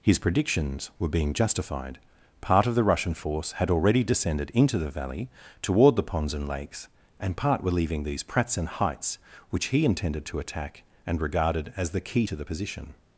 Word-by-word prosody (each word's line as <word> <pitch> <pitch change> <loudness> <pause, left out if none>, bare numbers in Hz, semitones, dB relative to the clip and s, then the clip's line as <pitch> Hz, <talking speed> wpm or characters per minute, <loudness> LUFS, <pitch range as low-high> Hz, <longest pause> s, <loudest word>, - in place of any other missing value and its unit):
His - - +5
predictions 80 - 0
were - - -2
being 75 -3 0
justified. 70 - -1 0.4
Part 95 +2 +5
of 120 - +1
the 120 0 +4
Russian 90 -4 +2
force 80 +1 -4
had 90 - -1
already 100 +8 +5
descended 80 -12 0
into 130 -2 +5
the 80 -2 -3
valley 65 -1 -7 0.3
toward 120 +8 +7
the 100 - +1
ponds 75 -2 -3
and 70 -1 -5
lakes 70 0 -8 0.3
and 90 -2 -4
part 145 -1 +1
were 90 - +1
leaving 85 -4 -1
these 70 -1 -4
Pratzen - - 0
Heights - - -2 0.3
which - - 0
he 140 +4 +2
intended 80 - 0
to - - -5
attack - - -8 0.2
and 85 -1 -2
regarded 80 0 -1
as 90 -3 -2
the 95 - -2
key 115 +5 0
to - - -5
the 75 - -8
position. 80 +7 -7
85 Hz, 185 wpm, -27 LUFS, 75-105 Hz, 0.4 s, toward